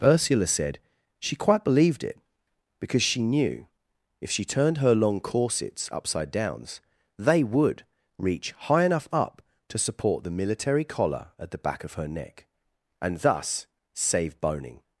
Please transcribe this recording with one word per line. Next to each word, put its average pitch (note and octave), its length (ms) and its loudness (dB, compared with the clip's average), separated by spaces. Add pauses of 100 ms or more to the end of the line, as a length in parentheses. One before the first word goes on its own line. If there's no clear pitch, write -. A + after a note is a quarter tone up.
Ursula C3+ 460 4
said C#2+ 320 -2 (400)
she - 160 -6
quite G#3 280 2
believed D3 400 4
it, - 160 -8 (600)
because - 240 0
she - 180 -2
knew, A2+ 460 0 (520)
if - 120 -10
she G2+ 140 -4
turned D3+ 320 0
her C3 180 6
long G#2+ 240 2
corsets - 720 -4
upside - 400 -4
downs, D#2+ 500 -6 (360)
they D3 260 4
would B2 400 0 (340)
reach F#2 340 -2
high E3 340 2
enough F3 260 0
up - 300 -2 (280)
to - 80 -6
support G#2 460 0
the F2 80 -6
military G#2+ 520 -2
collar D#2+ 460 -2 (100)
at E2+ 120 -12
the D#2+ 60 -10
back C#2+ 260 -4
of D#2 100 -12
her D#2 140 -6
neck, D2+ 380 -10 (560)
and F2+ 180 -4
thus - 480 -2 (260)
save E2 480 -2
boning. C#2 400 -6 (180)